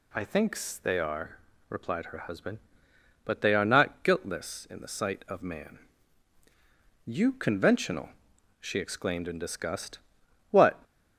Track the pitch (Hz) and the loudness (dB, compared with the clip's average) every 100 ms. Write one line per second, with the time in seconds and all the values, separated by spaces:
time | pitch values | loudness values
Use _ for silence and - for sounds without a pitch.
0 | _ 110 101 196 214 - - - - 92 | _ -8 0 2 2 -2 -10 -6 -2 0
1 | 78 76 85 - _ _ _ 107 - 85 | 0 -4 -8 -14 _ _ _ -10 -6 -6
2 | - 82 - 85 - 107 _ _ _ _ | -6 -12 -12 -10 -10 -12 _ _ _ _
3 | _ _ - 107 107 104 104 131 143 - | _ _ -6 0 4 4 6 4 4 0
4 | - 180 98 85 - - - 92 - - | 0 0 -2 -8 -8 -14 -14 -16 -12 -4
5 | 101 95 - 92 90 80 73 - _ _ | -4 -4 -10 -10 -8 -10 -14 -20 _ _
6 | _ _ _ _ _ _ _ _ _ _ | _ _ _ _ _ _ _ _ _ _
7 | - 120 254 262 - 98 156 240 - 80 | -10 0 0 2 0 4 4 4 0 -6
8 | - - _ _ _ _ - 98 85 - | -8 -18 _ _ _ _ -6 -6 -6 -6
9 | 101 87 85 85 82 - 82 95 - - | -4 -4 -6 -6 -8 -6 -6 -6 -10 -18
10 | _ _ _ _ _ 202 127 - _ _ | _ _ _ _ _ 8 8 4 _ _
11 | _ | _